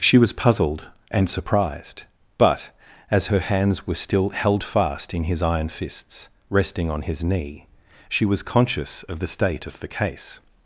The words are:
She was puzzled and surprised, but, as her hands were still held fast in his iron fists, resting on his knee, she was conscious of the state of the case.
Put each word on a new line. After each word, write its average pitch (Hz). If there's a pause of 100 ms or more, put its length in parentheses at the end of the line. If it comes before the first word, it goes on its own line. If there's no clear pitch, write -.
She -
was 120
puzzled 85 (240)
and 98
surprised, 90 (360)
but, 87 (400)
as 101
her 101
hands 98
were 90
still 98
held 101
fast 80
in 85
his 85
iron 82
fists, - (220)
resting 95
on 76
his 78
knee, 80 (420)
she -
was 98
conscious -
of 82
the 87
state 82
of -
the -
case. - (260)